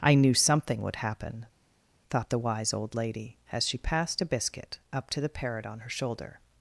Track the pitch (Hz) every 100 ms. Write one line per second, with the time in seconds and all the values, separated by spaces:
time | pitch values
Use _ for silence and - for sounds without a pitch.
0 | 147 143 135 123 - 151 - 113 101 -
1 | 110 107 - 113 113 _ _ _ _ _
2 | _ 127 113 123 117 110 110 104 110 113
3 | 113 107 110 - _ 120 - 127 - 160
4 | 170 - 170 123 - - - - _ 131
5 | - - 147 - 127 113 107 110 117 -
6 | 131 113 - - _ _